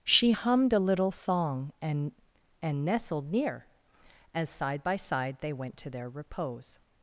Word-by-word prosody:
She 240 Hz, -1 st, +8 dB
hummed 245 Hz, +3 st, +4 dB
a 210 Hz, -, +7 dB
little 190 Hz, 0 st, +3 dB
song 150 Hz, -8 st, -1 dB
and 150 Hz, -2 st, -3 dB, 0.5 s
and 150 Hz, -3 st, -2 dB
nestled 170 Hz, -8 st, +1 dB
near, 250 Hz, +8 st, -1 dB, 0.7 s
As 165 Hz, -2 st, -1 dB
side 140 Hz, +1 st, -1 dB
by 185 Hz, +2 st, 0 dB
side 130 Hz, -7 st, 0 dB
they 150 Hz, -1 st, -4 dB
went 130 Hz, -2 st, -8 dB
to 145 Hz, -, -9 dB
their 125 Hz, -1 st, -8 dB
repose. 130 Hz, -2 st, -8 dB
155 Hz, 155 wpm, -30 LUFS, 140-190 Hz, 0.7 s, She